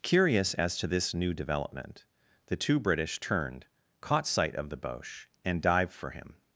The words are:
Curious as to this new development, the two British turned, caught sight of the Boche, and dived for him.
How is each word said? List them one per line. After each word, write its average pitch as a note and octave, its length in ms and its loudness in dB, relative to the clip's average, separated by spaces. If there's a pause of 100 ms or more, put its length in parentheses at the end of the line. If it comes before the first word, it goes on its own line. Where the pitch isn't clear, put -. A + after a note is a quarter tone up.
Curious D#3 540 4
as F2 220 0
to - 100 -2
this F2 260 0
new F2 200 0
development, D2 720 -4 (420)
the - 80 0
two D3 240 2
British D#2+ 400 0
turned, C#2 480 -2 (340)
caught D3+ 240 0
sight E2 300 0
of D2 160 -4
the D2+ 60 -8
Boche, - 520 -10 (160)
and F2 160 0
dived F2+ 320 2
for - 160 -10
him. C2+ 240 -14 (220)